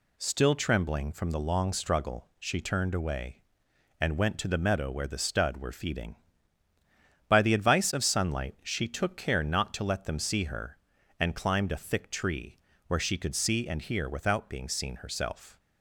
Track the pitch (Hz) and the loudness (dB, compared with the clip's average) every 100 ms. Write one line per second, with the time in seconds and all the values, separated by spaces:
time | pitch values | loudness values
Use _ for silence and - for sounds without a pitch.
0 | _ _ - - 139 147 - 110 80 76 | _ _ -6 2 2 4 2 2 2 -2
1 | 71 - 85 78 76 90 92 - - 80 | -4 -4 -2 -2 0 0 0 -2 0 0
2 | 71 62 - _ - 90 - 95 92 90 | 0 -8 -12 _ -6 -6 -2 -2 0 -2
3 | 80 67 62 - _ _ _ _ _ _ | -2 -4 -6 -12 _ _ _ _ _ _
4 | 80 80 107 - 98 87 95 92 67 67 | 0 2 0 0 -2 2 2 2 0 -4
5 | 71 71 - - 78 65 64 - - 67 | -6 -4 -2 2 2 0 -8 -6 -6 -6
6 | 57 - _ _ _ _ _ _ _ _ | -8 -14 _ _ _ _ _ _ _ _
7 | _ _ _ 107 107 110 107 160 196 135 | _ _ _ 6 8 6 6 4 4 0
8 | - 110 92 67 65 - - - 117 - | 0 2 2 0 -4 -8 -8 -4 -4 -2
9 | 180 - - 101 76 87 - - 101 95 | -4 -2 0 2 2 0 0 -2 -2 -2
10 | - 78 - 107 87 58 57 - _ _ | -2 -4 -2 0 -2 -6 -10 -14 _ _
11 | _ _ 85 82 98 95 98 80 - 113 | _ _ -2 0 2 2 0 -4 -2 -4
12 | - - 98 71 - - _ _ _ 85 | -4 -4 -2 -2 -8 -20 _ _ _ 0
13 | - 90 - - - 113 120 80 - 113 | 0 -2 -2 -2 0 0 -2 -6 -4 -4
14 | 67 69 104 104 - 69 64 - 67 62 | -2 -2 0 0 -2 -10 -6 -6 -6 -8
15 | - - 62 - - - _ _ | -10 -6 -4 -6 -16 -20 _ _